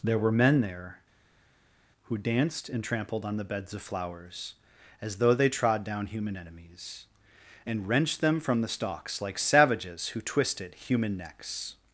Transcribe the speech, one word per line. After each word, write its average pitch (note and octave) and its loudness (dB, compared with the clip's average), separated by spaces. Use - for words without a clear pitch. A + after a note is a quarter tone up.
There A2+ 2
were A2 4
men B2+ 6
there, F2+ -8
who A#2 -4
danced A#2+ 0
and A#2+ -4
trampled A2 -4
on G#2 -4
the G#2 -4
beds G2 -6
of G2+ -8
flowers F2 -10
as G#2 -6
though A#2+ 6
they C3+ 4
trod A2 2
down G#2 -4
human G#2 -6
enemies, E2+ -16
and G#2+ -4
wrenched C#3+ 2
them D#3+ 4
from A#2+ 2
the A2+ 0
stalks, - -6
like G2 -6
savages A2+ 4
who - -6
twisted - -2
human A2+ 0
necks. - -12